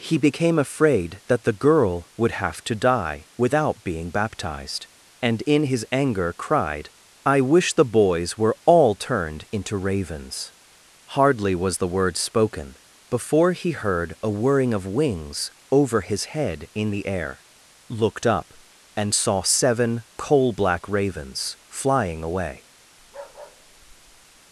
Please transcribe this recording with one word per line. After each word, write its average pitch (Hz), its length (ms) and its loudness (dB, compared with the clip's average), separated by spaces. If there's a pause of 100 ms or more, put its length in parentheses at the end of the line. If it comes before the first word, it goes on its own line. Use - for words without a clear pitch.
He - 160 0
became 160 400 2
afraid 120 680 2
that 123 160 2
the 107 180 -2
girl 117 560 2
would 113 140 2
have 87 320 -6
to 120 120 -4
die 95 520 -2 (100)
without 127 460 0
being 85 260 -4
baptized, 85 800 -6 (340)
and 117 220 0
in 147 220 2
his 127 280 -2
anger 117 420 0
cried, 78 560 -4 (360)
"I 139 160 4
wish 156 320 4
the 127 200 4
boys 90 440 4
were 110 260 2
all 151 320 6
turned 78 560 -4
into 104 240 -4
ravens." 90 800 -4 (600)
Hardly 123 380 2
was 90 260 -2
the 90 140 -2
word 92 220 0
spoken 80 600 -2 (320)
before 156 420 2
he 175 200 -4
heard 90 520 -2
a 110 60 -2
whirring 127 420 2
of 98 160 -2
wings 95 640 -4 (180)
over 131 300 4
his - 320 -6
head 87 420 -6
in 107 180 -2
the 101 140 -6
air, 82 380 -6 (460)
looked 110 360 -2
up 104 280 0 (420)
and 104 180 -2
saw 98 280 0
seven 117 600 0 (140)
coal 131 360 2
black 90 340 0
ravens 95 720 -4 (100)
flying 101 540 -2
away. 82 480 -6 (1800)